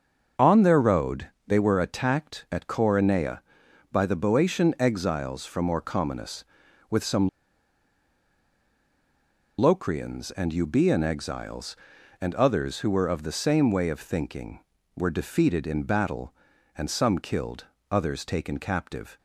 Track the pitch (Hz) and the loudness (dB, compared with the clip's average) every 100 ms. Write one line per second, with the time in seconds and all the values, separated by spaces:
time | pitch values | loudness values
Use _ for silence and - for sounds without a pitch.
0 | _ _ _ - 139 214 185 156 113 90 | _ _ _ 4 6 8 8 6 6 4
1 | 65 67 85 _ - 104 104 95 85 - | 2 -6 -10 _ 0 2 4 2 0 -2
2 | 127 143 _ - - 85 - - 110 101 | -2 -2 _ -20 -8 -8 -6 0 2 4
3 | 98 95 67 62 _ _ _ _ _ 101 | 2 2 -2 -6 _ _ _ _ _ 0
4 | 95 90 104 120 180 - 170 - 127 101 | 0 0 2 2 2 2 0 2 0 0
5 | 90 76 65 67 - 92 87 82 - 101 | -2 -4 -6 -10 -8 -4 -2 -2 -2 -2
6 | 76 64 - - - _ _ _ _ 110 | -2 -4 -10 -14 -18 _ _ _ _ -4
7 | - 110 95 _ _ _ _ _ _ _ | -2 0 0 _ _ _ _ _ _ _
8 | _ _ _ _ _ _ _ _ _ _ | _ _ _ _ _ _ _ _ _ _
9 | _ _ _ _ _ - 135 185 - 76 | _ _ _ _ _ 2 2 2 -2 -4
10 | 60 64 - - 87 82 80 123 180 107 | -6 -10 -10 -4 -2 -2 0 2 2 2
11 | 78 78 - 65 53 60 - - - - | 0 -4 -6 -10 -10 -12 -14 -16 -20 -20
12 | - _ 92 85 131 95 69 - 107 95 | -20 _ -6 2 2 2 -2 -4 -2 0
13 | 90 85 78 - 156 156 135 95 87 73 | 0 -2 -4 -4 0 2 2 2 0 -4
14 | - 90 71 69 57 57 _ _ _ - | -4 -4 -4 -8 -12 -16 _ _ _ -4
15 | 87 78 - - 160 87 78 76 69 104 | -2 -2 -4 2 2 0 -2 -4 0 0
16 | 95 62 62 _ _ _ _ - 73 - | 0 -6 -10 _ _ _ _ -8 -6 0
17 | 123 92 - 90 60 62 - _ _ 101 | 0 0 -2 -4 -4 -10 -18 _ _ -2
18 | 78 69 - 85 78 71 - 92 - 65 | 0 -6 -4 -6 -4 -6 -4 -4 -4 -12
19 | - - | -12 -18